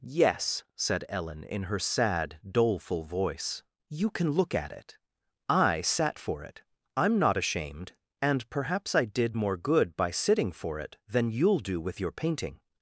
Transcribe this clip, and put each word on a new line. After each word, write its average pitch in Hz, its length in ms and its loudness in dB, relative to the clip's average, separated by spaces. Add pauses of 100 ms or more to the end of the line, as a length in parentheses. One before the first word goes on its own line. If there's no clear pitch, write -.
'Yes,' 127 600 0 (120)
said - 340 -2
Ellen 82 340 -6
in 98 200 -4
her 95 140 -2
sad 90 640 0 (100)
doleful 95 540 2
voice, 87 580 -4 (260)
'You 170 220 -2
can 170 220 0
look 175 240 0
at 73 160 -2
it. - 260 -18 (500)
I 127 340 2
sat - 360 0
for 76 260 -6
it. - 200 -16 (340)
I'm 202 220 2
not 110 180 4
ashamed, 82 560 -4 (260)
and 139 300 0
perhaps 156 460 -4
I 143 100 4
did 113 320 0
more 101 220 0
good 117 400 2
by 90 120 0
sitting 156 440 2
for 78 260 -6
it - 160 -10 (120)
than 117 240 0
you'll 160 280 4
do 92 200 -2
with 87 200 -6
your 87 120 -2
painting... 147 480 -4 (220)